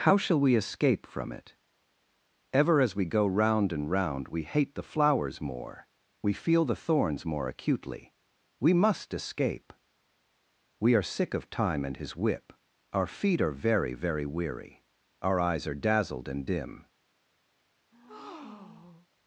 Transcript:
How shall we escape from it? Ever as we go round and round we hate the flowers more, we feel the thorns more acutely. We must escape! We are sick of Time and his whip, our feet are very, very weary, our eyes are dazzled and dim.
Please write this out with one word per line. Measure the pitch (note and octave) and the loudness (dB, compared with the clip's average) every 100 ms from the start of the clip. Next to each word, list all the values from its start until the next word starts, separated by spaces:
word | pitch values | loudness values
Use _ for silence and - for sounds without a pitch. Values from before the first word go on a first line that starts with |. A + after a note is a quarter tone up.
How | - G3 | 4 4
shall | - D#3 | 4 4
we | C#3 | 6
escape | A#2 - - C#3+ G#2 | 4 2 0 2 2
from | - - A#1 | -4 -10 -8
it? | A#1 - _ _ _ _ _ _ _ _ _ _ | -10 -14 _ _ _ _ _ _ _ _ _ _
Ever | C3 D3+ D#3 | 2 4 4
as | B2 | 4
we | F#2+ | 0
go | F2 G#2+ G2+ | 0 2 2
round | F#2+ A2 A2 G2 | 4 2 4 2
and | D#2 D2 | 0 0
round | F#2+ F2 C2+ C2+ | 0 0 -2 -4
we | E2 | -6
hate | D#2 D3 C#3 | -2 -2 -2
the | - | -4
flowers | - D#3 D3 C3 C#2+ - | -6 0 2 2 -2 -4
more, | D2 B1 A1+ - - _ _ _ | -6 -6 -10 -12 -20 _ _ _
we | G2+ | -2
feel | G2 - E3 | 0 2 2
the | C#3+ | 2
thorns | G2 - D#3 F2+ C#2+ | -2 0 2 2 0
more | E2+ D2+ C2 | -2 -2 -4
acutely. | - - B2+ C2+ A#1+ - _ _ _ _ _ | -4 -2 -2 -4 -12 -12 _ _ _ _ _
We | D3 | 2
must | F3 G#3 D#3+ - | 4 4 0 -4
escape! | E2+ - - B2+ A#1+ _ - _ _ _ _ _ _ _ _ _ _ | -8 -6 -4 -4 -4 _ -20 _ _ _ _ _ _ _ _ _ _
We | A2+ | 4
are | A2+ | 4
sick | F#2 - F#3 | 2 -4 -2
of | E2 - | -2 -4
Time | - G2+ D2+ | -2 0 0
and | C#2 C2+ | -4 -6
his | C#2+ | -10
whip, | D#2+ G#2+ D#2+ - - _ _ _ | -2 -2 -2 -8 -20 _ _ _
our | G2+ | -2
feet | F2+ - G3+ E3 | -2 -2 -2 0
are | E2+ | 0
very, | C#2 A2 G#2+ C2+ | 0 0 0 0
very | B1 E2+ D#2 | -4 -4 -2
weary, | C#2+ D#2 E2 A#1+ G1+ - _ _ _ _ | -4 -4 -4 -6 -12 -20 _ _ _ _
our | F#2 F#2 | 0 2
eyes | F2 D#2+ D2+ | 2 0 -4
are | |
dazzled | C#2+ G#2+ A2 F#2 C2 B1+ | -2 0 2 0 -6 -6
and | C#2 C2+ | -6 -2
dim. | F2 B1 G#1 - _ _ _ _ _ _ _ _ _ _ A#3 A#3+ G#4+ G#4 E4 A#3+ G#3 F3+ E3 F3 E3+ F3 _ | -4 -4 -12 -20 _ _ _ _ _ _ _ _ _ _ _ -20 -20 -16 -16 -16 -18 -20 -20 -20 -20 _ _